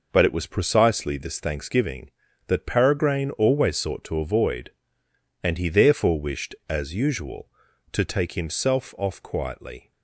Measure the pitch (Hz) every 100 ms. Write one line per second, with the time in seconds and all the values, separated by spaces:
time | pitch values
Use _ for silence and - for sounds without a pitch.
0 | _ 95 87 - - - 85 110 117 -
1 | - 71 73 - 78 76 - 127 95 65
2 | - _ _ _ - 90 - 123 131 147
3 | 147 139 139 - 107 147 110 - - -
4 | - 80 78 107 95 64 60 _ _ _
5 | _ _ _ _ 90 90 87 92 131 -
6 | 95 78 73 67 - - - 78 69 87
7 | 143 117 71 50 - _ _ _ _ -
8 | 98 101 90 - 82 - 131 131 - -
9 | 98 - - 82 65 62 65 62 _ _